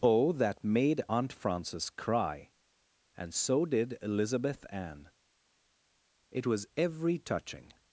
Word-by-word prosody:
Oh, 120 +7 +7
that 125 - 0
made 125 +9 +4
Aunt 120 +5 +1
Frances 90 - -3
cry, - - -2 0.6
and 85 -1 -9
so 135 - +4
did 120 -6 0
Elizabeth 110 +7 -1
Ann. 85 -7 -9 1.2
It 130 0 -4
was 110 -3 +1
every 170 +1 +1
touching. - - -6
120 Hz, 115 wpm, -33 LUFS, 105-140 Hz, 1.2 s, Oh